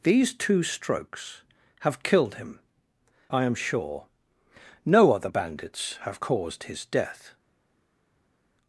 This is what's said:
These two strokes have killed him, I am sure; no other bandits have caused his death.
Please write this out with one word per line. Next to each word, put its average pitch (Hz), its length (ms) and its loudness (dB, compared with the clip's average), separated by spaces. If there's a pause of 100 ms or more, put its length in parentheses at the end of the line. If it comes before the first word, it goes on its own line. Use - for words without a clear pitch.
These 240 300 4
two 185 300 0
strokes - 800 -6 (380)
have 151 200 -2
killed 143 340 4
him, - 240 -14 (720)
I 131 140 0
am 123 100 2
sure; 73 540 -6 (800)
no 180 260 8
other 98 160 0
bandits 85 800 -6
have - 160 -8
caused 92 460 -4
his - 200 -14
death. - 480 -6 (1400)